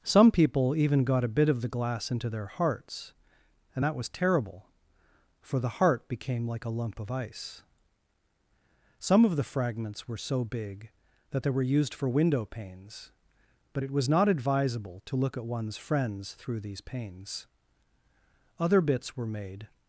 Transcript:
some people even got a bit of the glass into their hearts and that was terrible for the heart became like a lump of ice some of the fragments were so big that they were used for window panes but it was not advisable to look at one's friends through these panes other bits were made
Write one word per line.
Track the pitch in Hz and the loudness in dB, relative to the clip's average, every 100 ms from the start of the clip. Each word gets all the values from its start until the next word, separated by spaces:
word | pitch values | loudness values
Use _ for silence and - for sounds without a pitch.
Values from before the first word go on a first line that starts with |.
some | - 190 226 | 6 8 8
people | 190 151 139 127 | 8 4 4 0
even | 156 147 143 | 2 2 4
got | 127 127 | 4 2
a | 120 | 0
bit | 117 151 | 2 2
of | 123 | 2
the | 117 | -2
glass | 120 120 117 - | -4 -4 -4 -4
into | 120 120 | -4 -4
their | 110 101 | -6 -8
hearts | - 170 113 - - - _ _ _ _ _ _ | -2 -2 -2 -10 -16 -16 _ _ _ _ _ _
and | - | -4
that | 147 131 | -4 -4
was | 120 | -10
terrible | - 180 175 101 92 _ _ _ _ _ _ _ _ | -2 2 2 0 -12 _ _ _ _ _ _ _ _
for | - 135 | -4 -2
the | 117 - | -2 2
heart | 185 123 _ | 2 2 _
became | 120 - 120 117 | -8 -4 -4 -4
like | 117 | -4
a | 117 | -4
lump | 113 117 - | -4 -4 -6
of | 101 | -6
ice | 131 117 - - - _ _ _ _ _ _ _ _ _ _ _ _ _ _ | -6 -6 -12 -16 -18 _ _ _ _ _ _ _ _ _ _ _ _ _ _
some | - 196 226 | 4 6 8
of | 151 | 4
the | |
fragments | 131 139 120 113 110 104 - | 0 -2 -2 -2 -6 -8 -10
were | 113 | -10
so | - 131 | -2 -2
big | 113 120 104 98 110 _ _ _ _ | -2 -4 -6 -10 -16 _ _ _ _
that | 131 | -2
they | 143 | 0
were | 135 | 0
used | 131 143 143 | 2 2 0
for | - 131 | -2 0
window | 131 165 139 | 2 2 2
panes | 104 117 98 92 101 - - _ _ _ _ _ _ | -2 -10 -12 -14 -18 -18 -20 _ _ _ _ _ _
but | 139 | -6
it | 135 | -2
was | 139 127 | 0 4
not | 160 208 | 4 4
advisable | 165 127 139 139 117 101 90 | 4 2 2 0 -2 -8 -14
to | - 131 | -4 -2
look | 131 131 | 0 -2
at | |
one's | 117 120 110 - | -6 -4 -4 -8
friends | - 147 123 98 98 | -2 -2 -2 -6 -10
through | - - 113 | -12 -8 -6
these | 104 98 | -6 -10
panes | - 131 107 90 98 - - _ _ _ _ _ _ _ _ _ _ _ | -10 -10 -10 -12 -14 -14 -16 _ _ _ _ _ _ _ _ _ _ _
other | 170 196 | 2 4
bits | 147 127 - | 4 0 -2
were | - 113 | -8 -6
made | 107 98 98 107 _ | -6 -8 -12 -16 _